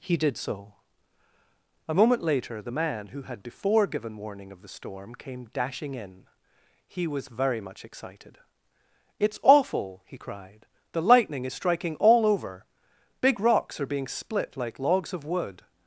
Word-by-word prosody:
He 175 -2 0
did 150 -5 0
so. 100 0 -7 1.1
A 160 - -2
moment 225 +6 +5
later 130 -8 -1
the 120 +3 -9
man 130 -7 -3
who 140 +5 -10
had 125 -6 -11
before 200 - +1
given 115 - -7
warning 100 -2 -11
of 95 -2 -17
the - - -19
storm 100 +4 -12
came 125 -3 -12
dashing 130 +2 -4
in. 95 -6 -12 0.6
He 175 -1 -4
was 140 -4 -5
very 125 -1 -1
much 95 -2 -13
excited. - - -15 0.8
"It's 210 0 0
awful!" 265 - +5
he - - -14
cried. 100 +2 -13 0.3
"The 165 - -2
lightning 195 - +5
is 130 - -5
striking 170 -2 -2
all 225 +4 +7
over! 185 - -1 0.6
Big 260 -5 +3
rocks 230 -7 +2
are 140 - -1
being 140 -1 -4
split 205 - -4
like 120 -3 -6
logs 180 +9 0
of 175 -5 -7
wood!" 155 - -5
135 Hz, 165 wpm, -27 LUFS, 110-180 Hz, 1.1 s, all